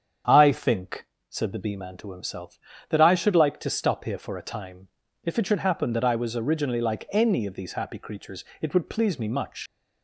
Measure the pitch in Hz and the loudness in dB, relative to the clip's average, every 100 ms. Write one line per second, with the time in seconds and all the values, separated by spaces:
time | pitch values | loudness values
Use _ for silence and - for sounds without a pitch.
0 | _ _ - 143 147 131 - 104 92 - | _ _ 4 8 8 4 0 0 -4 -12
1 | - _ _ - 104 101 104 101 92 92 | -14 _ _ -6 -4 -2 -6 -6 -10 -10
2 | 101 92 - 95 87 _ - - - 151 | -12 -10 -8 -10 -12 _ -20 -20 -4 4
3 | 160 180 214 170 147 - 147 - - - | 6 6 4 4 4 2 -6 -2 -2 -2
4 | 120 98 - 92 - 110 92 90 92 _ | -4 -6 -6 -8 -8 -8 -10 -14 -20 _
5 | _ _ - 196 - 190 180 170 135 113 | _ _ -4 -2 0 0 0 0 0 0
6 | 123 117 117 117 117 156 139 120 117 110 | 0 0 -2 -2 -2 0 0 0 0 -2
7 | - 208 233 165 104 92 95 - 104 104 | -2 0 2 2 -2 -4 -6 -6 -6 -10
8 | - 101 - 95 - - 151 180 - - | -10 -10 -10 -14 -14 -8 0 0 0 -2
9 | 220 147 110 135 110 - - _ _ _ | 0 0 -2 -2 -6 -10 -16 _ _ _